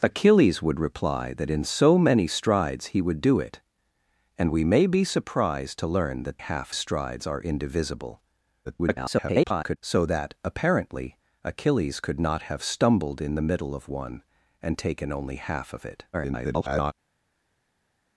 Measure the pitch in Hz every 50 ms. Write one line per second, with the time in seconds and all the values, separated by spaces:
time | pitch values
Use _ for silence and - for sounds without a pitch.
0 | - - - - - 208 214 202 143 92 76 - 80 80 69 71 80 71 _ -
1 | - 76 71 64 64 64 64 67 78 69 78 76 69 - - - 139 151 175 185
2 | 170 139 127 113 87 80 - - - 113 104 98 85 71 67 62 - - - 98
3 | 85 87 85 76 - 131 135 90 65 57 - - _ _ _ _ _ _ _ _
4 | _ _ _ _ _ _ _ - 87 80 76 80 78 82 101 139 185 190 170 190
5 | 196 - - - - - - 135 110 87 73 69 67 67 - - - 80 85 95
6 | 85 71 65 64 62 69 71 - - - 82 71 64 - - - - - 87 73
7 | 69 65 62 62 - 78 73 65 - 82 76 67 73 69 69 85 78 69 71 67
8 | 65 58 58 _ _ _ _ _ _ _ _ _ _ - - - 85 - - -
9 | 65 - - - - - 92 117 165 - 104 85 76 - 80 _ - - - 92
10 | 85 80 82 78 73 71 - _ - 87 - - - 165 185 117 90 _ - 65
11 | 64 64 _ _ _ _ _ _ _ 73 - - - 147 143 113 82 69 67 -
12 | - - 73 71 85 78 78 78 - - 76 71 - - - - 120 120 120 95
13 | 80 71 71 - 78 73 76 78 78 78 90 82 85 69 71 69 - - 69 69
14 | 67 62 62 69 _ _ _ _ _ _ _ _ - 82 80 - - 90 76 -
15 | 78 73 73 71 71 65 67 65 - - 82 69 67 - - - - 55 - -
16 | - _ - 87 73 69 65 58 62 69 64 - - 67 69 73 71 73 - _
17 | _ _ _ _ _ _ _ _ _ _ _ _ _ _ _ _ _ _ _ _
18 | _ _ _